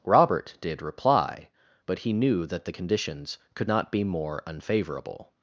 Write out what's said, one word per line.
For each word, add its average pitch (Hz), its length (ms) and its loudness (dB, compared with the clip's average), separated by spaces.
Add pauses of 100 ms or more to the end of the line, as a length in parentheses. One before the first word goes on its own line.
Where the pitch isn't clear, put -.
Robert 101 580 4
did 80 200 -6
reply, 90 680 0 (380)
but 92 140 -2
he 113 120 0
knew 107 340 2
that 85 180 -6
the 82 80 -6
conditions 85 680 -4 (160)
could 110 160 -4
not 107 240 0
be 104 120 0
more 78 440 -4
unfavorable. 78 840 -6 (120)